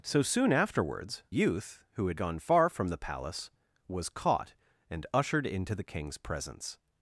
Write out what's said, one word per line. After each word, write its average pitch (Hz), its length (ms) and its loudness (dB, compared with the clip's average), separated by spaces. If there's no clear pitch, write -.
So, - 180 4
soon 240 300 4
afterwards, 98 800 0
youth, 135 600 0
who 98 160 0
had 85 120 -2
gone 85 220 -2
far 165 300 4
from 98 200 -2
the 85 80 -2
palace, 69 540 -8
was 90 220 -6
caught - 460 -2
and 85 240 -6
ushered 139 340 0
into 95 280 -2
the 95 100 -6
king's 73 320 -8
presence. - 640 -8